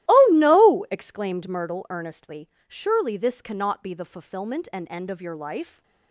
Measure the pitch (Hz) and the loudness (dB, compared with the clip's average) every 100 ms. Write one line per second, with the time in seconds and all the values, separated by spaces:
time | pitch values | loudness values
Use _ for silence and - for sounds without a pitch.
0 | - 494 523 320 302 339 440 240 - 196 | 6 6 8 6 6 8 8 6 -4 -8
1 | - - 196 180 185 180 170 175 - 175 | -10 -8 -6 -6 -6 -6 -6 -8 -8 -10
2 | 165 156 _ 151 156 _ _ - 403 453 | -10 -12 _ -18 -18 _ _ -8 -2 0
3 | 294 202 233 240 - 202 202 - 190 175 | -2 -2 -4 -4 -8 -6 -4 -4 -10 -10
4 | 170 180 - 190 208 294 339 185 165 175 | -12 -14 -12 -10 -8 -8 -8 -12 -10 -10
5 | 185 180 175 160 147 196 339 _ _ _ | -10 -10 -10 -10 -10 -10 -12 _ _ _
6 | _ | _